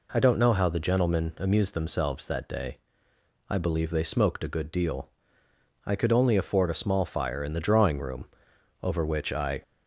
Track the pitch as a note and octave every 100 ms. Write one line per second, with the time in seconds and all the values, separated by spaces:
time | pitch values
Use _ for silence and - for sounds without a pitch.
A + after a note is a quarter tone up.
0 | _ A#2+ B2+ F#2 A#2+ G2 F2+ E2 E2 F#2+
1 | F2 E2+ E2 - F#2+ G#2 G2+ E2 D#2+ -
2 | D2 C#2 - C#2 - - C2 - _ _
3 | _ _ _ _ _ G2+ E2 D#2+ D#2+ D#2+
4 | E2 - G2+ - D#2 D#2+ D2 F2+ F2 C2+
5 | - _ _ _ _ _ _ _ - G2+
6 | A2 A2+ B2+ G#2 - G2 F2 E2 G2+ G2
7 | F2+ D#2 C2 C2 D2 E2 E2+ A2 F#2+ D2
8 | C2+ C2 - _ _ _ _ _ - E2
9 | D#2 D#2 - D2+ C#2+ C#2 _ _